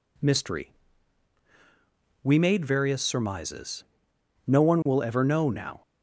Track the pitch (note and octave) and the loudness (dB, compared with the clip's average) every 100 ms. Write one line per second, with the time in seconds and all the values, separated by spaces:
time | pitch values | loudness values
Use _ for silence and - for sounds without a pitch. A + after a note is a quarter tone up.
0 | _ _ C#3+ C3+ - D#2+ - _ _ _ | _ _ 0 0 -2 -8 -8 _ _ _
1 | _ _ _ _ _ _ _ _ _ _ | _ _ _ _ _ _ _ _ _ _
2 | _ _ C3+ D3+ F3 G#3 C3+ C3+ C#3 C3+ | _ _ 2 4 4 0 0 -2 0 -2
3 | - C3 A2 F#2+ D2+ C2 B1 - _ _ | -2 -2 -2 -6 -10 -12 -14 -16 _ _
4 | _ _ _ _ - C#3 D#3 E3+ D3 C3+ | _ _ _ _ 0 4 4 4 2 0
5 | A#2 A#2 C3+ D#3 D3+ G2 - - _ _ | 0 0 0 2 0 -4 -10 -14 _ _